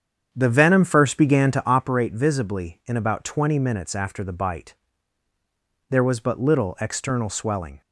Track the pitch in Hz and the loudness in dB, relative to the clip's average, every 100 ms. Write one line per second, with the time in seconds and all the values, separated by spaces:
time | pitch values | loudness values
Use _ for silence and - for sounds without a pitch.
0 | _ _ _ 123 127 117 160 190 175 151 | _ _ _ -2 2 6 6 6 4 4
1 | 143 - 147 139 135 131 - 127 - 127 | 2 2 2 4 2 0 0 0 0 -2
2 | 117 107 147 135 98 98 87 - - 120 | -2 -2 -2 -2 -4 -6 -8 -12 -6 -4
3 | 110 104 - - 147 147 131 104 80 101 | -2 -4 -6 -4 0 0 0 -2 -6 -6
4 | 98 - 95 87 92 85 - _ _ _ | -6 -6 -8 -4 -6 -6 -14 _ _ _
5 | _ _ _ _ _ _ _ _ _ 131 | _ _ _ _ _ _ _ _ _ 0
6 | 127 120 123 - 127 151 98 - 110 - | 0 0 -4 -2 0 2 0 -4 -8 -6
7 | - 123 107 - 110 101 78 67 _ | -4 -4 -4 -6 -4 -4 -8 -16 _